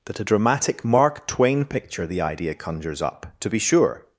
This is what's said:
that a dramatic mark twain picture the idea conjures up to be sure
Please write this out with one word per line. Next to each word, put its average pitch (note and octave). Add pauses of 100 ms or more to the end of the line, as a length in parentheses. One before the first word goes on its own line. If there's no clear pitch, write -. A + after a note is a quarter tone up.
that -
a A2
dramatic A2
mark B2+
twain C#3
picture G#2
the F2
idea D#2
conjures D#2+
up - (140)
to G2+
be A2
sure G#2 (120)